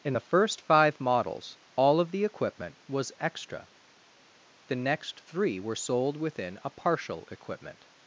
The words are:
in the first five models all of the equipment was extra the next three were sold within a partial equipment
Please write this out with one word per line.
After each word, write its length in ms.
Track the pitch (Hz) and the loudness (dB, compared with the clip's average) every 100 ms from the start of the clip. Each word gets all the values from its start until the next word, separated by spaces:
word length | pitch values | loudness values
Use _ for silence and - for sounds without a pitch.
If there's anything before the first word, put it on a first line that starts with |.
in 120 | - | -2
the 80 | 127 | -4
first 400 | - 175 214 - | 2 2 4 -2
five 400 | - 156 151 - | 4 6 6 2
models 560 | 127 123 95 - - - - | 0 2 0 -6 -12 -18 -6
all 240 | - 139 156 | 4 6 6
of 120 | 170 | 2
the 120 | 196 | 0
equipment 540 | 208 - 113 - 87 - - | -2 -2 -4 -4 -12 -12 -6
was 240 | 139 131 - | -4 -4 -4
extra 500 | 156 - - - - _ _ _ _ _ - _ - _ - | -6 -6 -12 -12 -14 _ _ _ _ _ -20 _ -20 _ -8
the 100 | 127 | -4
next 420 | 131 156 - - | -2 -2 -4 -16
three 400 | - 165 202 95 | -10 -4 -2 -2
were 160 | 107 | -6
sold 400 | 110 - 123 135 | -6 -2 0 0
within 420 | 147 156 - 90 95 | -2 -6 -6 -10 -8
a 60 | - | -12
partial 580 | - 175 160 - 82 - | -4 0 0 -4 -10 -10
equipment 560 | - - 92 147 - - _ | -16 -12 -12 -12 -18 -20 _